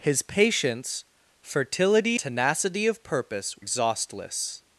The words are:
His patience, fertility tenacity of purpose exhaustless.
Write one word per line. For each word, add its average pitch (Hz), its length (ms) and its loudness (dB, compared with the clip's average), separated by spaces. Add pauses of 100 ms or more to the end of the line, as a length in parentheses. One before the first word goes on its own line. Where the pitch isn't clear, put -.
His 143 220 2
patience, 151 800 0 (380)
fertility 208 760 2
tenacity 156 680 0
of 220 160 -2
purpose 113 560 -4
exhaustless. - 1040 -4 (160)